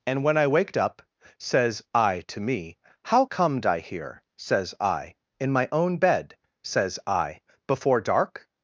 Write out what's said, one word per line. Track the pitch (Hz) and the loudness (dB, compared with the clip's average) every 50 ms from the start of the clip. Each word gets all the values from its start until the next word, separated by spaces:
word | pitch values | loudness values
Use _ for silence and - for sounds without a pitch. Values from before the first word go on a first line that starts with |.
| _ | _
And | 131 131 135 139 | -2 -2 0 0
when | 151 156 | 2 4
I | 156 147 | 4 2
waked | 143 135 165 196 - - | 4 2 2 0 0 0
up, | 113 98 107 - - _ _ _ _ _ - _ | 0 0 0 -2 -8 _ _ _ _ _ -20 _
says | _ - - - 135 123 117 107 - - _ - | _ -6 0 2 2 2 2 -2 -4 -12 _ 2
I | 117 110 101 92 90 - - | 2 2 2 0 -2 -8 -10
to | - 110 | -10 -6
me | 104 117 135 101 82 82 82 _ _ _ _ _ _ | -4 -4 -4 -4 -6 -10 -16 _ _ _ _ _ _
'how | - 220 247 269 | 2 2 2 2
comed | 254 - - 180 160 139 123 104 | 2 0 0 0 0 0 0 0
I | 101 87 85 | 0 0 0
here,' | - - 101 85 76 65 60 - _ _ _ | -4 -8 -10 -8 -8 -10 -14 -16 _ _ _
says | - - - 123 101 92 - - _ | -20 -2 0 0 0 0 -4 -6 _
I, | 101 98 87 73 76 - - _ _ _ _ _ | -2 0 0 -2 -6 -12 -20 _ _ _ _ _
'in | 135 135 135 | -4 0 0
my | 131 127 - | 0 0 0
own | - 156 170 180 180 170 | 0 0 0 0 0 2
bed,' | 185 185 143 90 73 - - _ _ _ _ _ - | 2 2 2 2 -2 -8 -20 _ _ _ _ _ -14
says | - - 123 98 92 - - _ | -4 -2 -2 -2 -2 -4 -8 _
I, | 98 98 90 80 73 71 - _ _ _ _ _ | -2 0 0 -2 -2 -6 -16 _ _ _ _ _
'before | - 135 - - 143 127 120 | -6 -6 -2 0 0 0 2
dark?' | 101 120 92 113 190 - _ - _ _ _ _ | 2 0 0 0 0 -2 _ -20 _ _ _ _